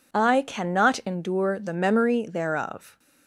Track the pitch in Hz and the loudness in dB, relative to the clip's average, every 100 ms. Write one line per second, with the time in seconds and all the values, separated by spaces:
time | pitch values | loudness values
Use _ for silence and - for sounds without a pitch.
0 | _ 208 226 262 277 - 175 180 226 254 | _ 2 4 4 0 -6 -2 2 2 2
1 | - 180 170 185 190 196 196 170 185 220 | -6 -6 -4 -2 0 -2 -6 -2 2 2
2 | 233 240 220 175 165 151 - - - _ | 2 0 -2 -4 -2 -2 -4 -10 -16 _
3 | _ _ | _ _